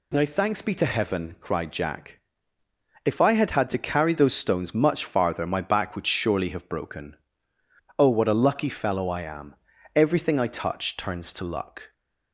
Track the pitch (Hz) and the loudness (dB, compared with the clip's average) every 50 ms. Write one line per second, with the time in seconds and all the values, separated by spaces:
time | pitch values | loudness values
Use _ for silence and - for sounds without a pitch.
0 | _ _ - 143 147 147 - - 196 214 214 - - 220 190 - 165 - - 117 | _ _ 0 0 0 2 0 0 0 0 -2 -4 -2 -2 0 0 0 0 0 -2
1 | 104 - 92 87 85 82 85 _ - - 101 85 85 80 - - 87 78 - - | -2 -2 -2 -4 -4 -8 -12 _ -4 -2 -2 -2 -2 -4 -4 -4 -4 -4 -4 -8
2 | - - - _ _ _ _ _ _ _ _ _ _ _ _ _ _ _ _ - | -14 -20 -20 _ _ _ _ _ _ _ _ _ _ _ _ _ _ _ _ -4
3 | _ 143 - - 170 208 226 220 220 - - 139 131 - - - - - - 147 | _ -2 2 4 4 4 6 4 2 2 2 0 2 2 -2 -4 -4 0 0 2
4 | 156 165 170 151 143 131 - - - - 98 90 90 85 - 110 135 151 - - | 2 2 4 4 4 4 4 0 2 0 0 0 -2 -4 0 2 2 2 2 0
5 | - - - 95 90 85 82 - 85 85 92 95 90 - 104 104 101 - - 104 | -8 -2 2 2 2 2 0 -2 -4 -2 -2 -2 0 2 0 0 0 -2 -8 -6
6 | 90 - - - - 113 101 95 92 87 78 82 - _ 87 78 - - - 80 | -2 0 0 2 2 2 2 2 0 -2 -6 -8 -8 _ -8 -8 -8 -8 -12 -14
7 | 73 73 76 _ _ _ _ _ _ _ _ _ _ _ _ _ _ _ _ - | -14 -14 -18 _ _ _ _ _ _ _ _ _ _ _ _ _ _ _ _ 4
8 | 147 135 117 107 110 107 107 113 123 139 131 - - 139 - - - 107 98 95 | 4 4 4 4 2 2 4 4 4 2 2 0 -6 -6 -6 -4 -4 -2 -2 -2
9 | 95 90 87 87 85 78 76 73 73 73 - _ _ _ _ _ _ - _ 151 | -2 -4 -4 -6 -6 -8 -10 -12 -14 -16 -18 _ _ _ _ _ _ -2 _ 4
10 | 156 151 170 170 - - 151 135 120 117 - - - 95 - - - - - - | 4 4 2 0 0 0 0 0 0 -2 -2 -4 -4 -4 -4 -2 -4 -4 -4 -4
11 | - 101 90 87 85 - - - 92 85 85 - - - _ - - - _ _ | -6 -6 -6 -4 -4 -6 -6 -6 -8 -6 -6 -8 -8 -10 _ -20 -20 -20 _ _
12 | _ _ _ _ _ _ | _ _ _ _ _ _